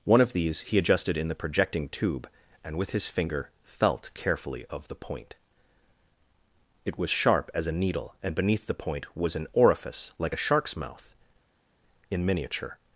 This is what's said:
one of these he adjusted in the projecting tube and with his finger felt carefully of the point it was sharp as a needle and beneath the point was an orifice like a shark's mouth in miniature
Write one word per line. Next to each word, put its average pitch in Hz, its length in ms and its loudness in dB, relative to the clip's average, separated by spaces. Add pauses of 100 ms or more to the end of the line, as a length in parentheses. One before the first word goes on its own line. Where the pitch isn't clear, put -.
one 113 180 8
of 120 120 2
these 82 280 0
he - 180 2
adjusted 90 360 2
in 80 120 -2
the 80 80 -4
projecting 80 520 -2
tube 71 400 -4 (360)
and 78 120 -8
with 95 140 -2
his - 180 -2
finger 73 440 -4 (140)
felt - 500 0
carefully 71 520 -4
of 76 200 -10
the 78 80 -10
point - 400 -10 (1500)
it - 120 -2
was 87 140 -2
sharp 95 420 2
as 82 140 -2
a 80 60 -2
needle 85 500 -2
and 92 120 -4
beneath 98 320 2
the - 80 -2
point - 420 -6
was 85 180 0
an 78 180 -4
orifice - 640 4
like 80 180 -2
a - 100 -4
shark's - 340 0
mouth 65 380 -10 (960)
in 90 160 0
miniature - 540 -2 (160)